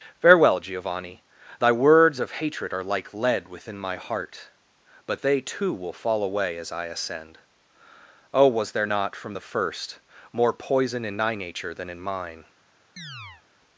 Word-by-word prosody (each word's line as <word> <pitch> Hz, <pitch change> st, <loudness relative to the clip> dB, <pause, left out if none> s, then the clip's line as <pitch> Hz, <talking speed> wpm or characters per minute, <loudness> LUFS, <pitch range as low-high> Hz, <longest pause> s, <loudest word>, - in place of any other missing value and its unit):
Farewell, 170 Hz, -, +8 dB
Giovanni! 90 Hz, 0 st, -8 dB, 0.4 s
Thy 120 Hz, 0 st, +5 dB
words 150 Hz, +2 st, +7 dB
of -, -, -5 dB
hatred 155 Hz, 0 st, -5 dB
are 95 Hz, 0 st, -4 dB
like 100 Hz, 0 st, -4 dB
lead 105 Hz, -4 st, -1 dB
within 95 Hz, +4 st, -13 dB
my 95 Hz, -2 st, -6 dB
heart; -, -, -8 dB, 0.5 s
but -, -, -5 dB
they, 140 Hz, 0 st, +2 dB
too, 190 Hz, +9 st, -4 dB
will 90 Hz, -2 st, -8 dB
fall 110 Hz, -2 st, -2 dB
away 100 Hz, -3 st, -2 dB
as 85 Hz, -1 st, -9 dB
I 85 Hz, -, -6 dB
ascend. 80 Hz, -1 st, -8 dB, 0.9 s
Oh, 135 Hz, +1 st, +8 dB
was 110 Hz, -6 st, 0 dB
there 105 Hz, -, -1 dB
not, 100 Hz, -1 st, -2 dB
from -, -, -11 dB
the -, -, -8 dB
first, -, -, -5 dB, 0.3 s
more 120 Hz, -1 st, +2 dB
poison 125 Hz, -3 st, -1 dB
in 100 Hz, -1 st, -6 dB
thy 110 Hz, +1 st, 0 dB
nature 85 Hz, -2 st, -8 dB
than 90 Hz, -, -10 dB
in 90 Hz, 0 st, -11 dB
mine?" 90 Hz, -4 st, -8 dB
100 Hz, 155 wpm, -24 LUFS, 90-125 Hz, 0.9 s, Farewell